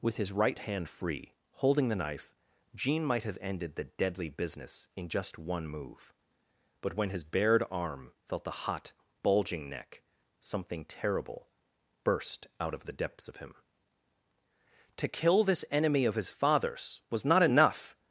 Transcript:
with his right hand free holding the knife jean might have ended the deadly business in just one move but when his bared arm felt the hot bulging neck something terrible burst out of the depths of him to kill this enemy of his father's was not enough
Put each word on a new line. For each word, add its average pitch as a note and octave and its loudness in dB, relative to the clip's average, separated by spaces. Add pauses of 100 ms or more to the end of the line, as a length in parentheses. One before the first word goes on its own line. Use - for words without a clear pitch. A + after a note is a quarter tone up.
with A#2 0
his G2 -2
right G#2 2
hand F#2+ -4
free D2+ -6 (220)
holding C3+ 4
the A2 0
knife D2+ -4 (400)
jean D3+ 0
might B2 -2
have G2+ -6
ended F2 -4
the D#2 -4
deadly F2+ -2
business D2 -8
in F2 -8
just - -4
one E2 -4
move C#2+ -10 (720)
but F#2 -2
when G2+ 0
his F2+ -4
bared G#2 4
arm D#2 -4 (180)
felt F2 -4
the - -4
hot - -6 (300)
bulging F#2+ 2
neck - -12 (360)
something F2 -6
terrible - -4 (580)
burst - 0 (140)
out D#2 -2
of D#2 -12
the D2 -8
depths - -6
of D2+ -14
him - -14 (1400)
to C#3 -2
kill F#3 4
this F#3 2
enemy C#3+ 4
of G#2+ 2
his G#2+ -2
father's C3+ 0
was A2+ -2
not E3+ 6
enough C#3 4 (140)